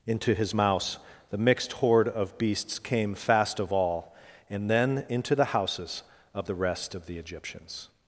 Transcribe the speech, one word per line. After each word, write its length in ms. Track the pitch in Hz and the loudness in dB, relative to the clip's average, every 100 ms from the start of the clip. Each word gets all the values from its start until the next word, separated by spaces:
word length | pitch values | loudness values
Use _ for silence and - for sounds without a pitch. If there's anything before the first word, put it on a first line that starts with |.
| - | -2
Into 260 | 110 - | -2 2
his 220 | 107 101 | 2 0
mouse 460 | 107 101 92 - - - - _ | 2 2 2 -2 -10 -16 -20 _
the 60 | 101 | 0
mixed 360 | 117 123 - | 2 2 0
horde 360 | - 123 113 110 | 0 4 6 4
of 300 | 110 95 - | 0 -6 -2
beasts 400 | 113 101 - - | -2 -2 -6 -12
came 360 | - 120 107 | -2 -2 0
fast 440 | 95 - 113 104 - | -2 4 4 4 -2
of 140 | 92 | -2
all, 420 | 98 90 85 - - - - _ | 0 0 -2 -8 -20 -20 -20 _
and 220 | 101 104 | -6 2
then 340 | 113 127 135 - | 2 4 0 -2
into 260 | 120 - | -4 0
the 120 | 143 135 | 2 2
houses 560 | 113 95 - 85 - - - _ | 2 -2 -6 -8 -12 -14 -20 _
of 160 | 101 95 | -8 -6
the 80 | |
rest 400 | 90 92 87 - | -2 -2 -2 -6
of 120 | 95 85 | -10 -10
the 120 | 85 | -10
Egyptians. 720 | 82 87 - 85 82 - - _ | -10 -12 -12 -16 -16 -16 -16 _